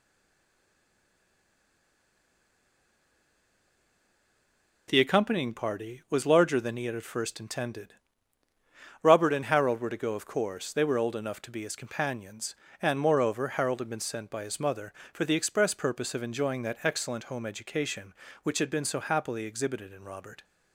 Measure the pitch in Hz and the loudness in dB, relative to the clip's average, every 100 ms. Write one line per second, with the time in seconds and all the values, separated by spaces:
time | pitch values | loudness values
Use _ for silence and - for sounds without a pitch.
0 | _ _ _ _ _ _ _ _ _ _ | _ _ _ _ _ _ _ _ _ _
1 | _ _ _ _ _ _ _ _ _ _ | _ _ _ _ _ _ _ _ _ _
2 | _ _ _ _ _ _ _ _ _ _ | _ _ _ _ _ _ _ _ _ _
3 | _ _ _ _ _ _ _ _ _ _ | _ _ _ _ _ _ _ _ _ _
4 | _ _ _ _ _ _ _ _ - 135 | _ _ _ _ _ _ _ _ 4 4
5 | 135 196 208 208 123 - 113 104 110 127 | 6 4 4 -2 -2 -4 -4 -4 -10 -14
6 | _ 139 135 160 170 131 120 117 120 113 | _ 0 6 8 8 4 0 -4 -4 -6
7 | - 123 113 - 110 - 120 110 101 - | -6 -4 -4 -6 -10 -6 -6 -8 -16 -20
8 | _ _ _ _ _ _ _ - - - | _ _ _ _ _ _ _ -20 -20 4
9 | 160 165 165 143 127 151 135 117 117 113 | 8 8 8 2 4 4 4 0 -2 -2
10 | 120 104 - 143 107 92 - 147 151 123 | -4 -4 -4 -4 -4 -6 -6 -2 2 2
11 | 117 113 107 104 - 117 107 - 120 - | 0 -2 -8 -10 -10 -10 -10 -12 -10 -4
12 | 143 123 95 110 - - - - 165 139 | -4 -4 -12 -12 -12 -12 -20 -4 -2 2
13 | 151 147 117 110 135 - 131 123 117 113 | 4 4 4 0 -4 0 0 -2 -4 -6
14 | - 120 107 107 104 - 147 110 104 - | -6 -8 -8 -10 -8 -2 -2 -2 -10 -16
15 | - - 156 156 - - 202 - 139 120 | -20 -6 0 2 2 2 2 2 -2 -2
16 | 123 123 120 117 139 131 113 117 165 - | -6 -4 -6 -2 -2 0 -4 -2 -2 -2
17 | - 117 - 123 113 104 - 156 143 - | -6 -6 -8 -8 -8 -10 -6 -4 -4 -6
18 | 98 - - - - 147 143 156 143 139 | -14 -20 -20 -6 -4 -2 0 0 -2 -4
19 | - 156 143 113 110 113 135 123 98 95 | 0 0 0 -6 -6 -4 -4 -4 -10 -16
20 | 98 95 101 107 _ _ _ | -12 -12 -14 -20 _ _ _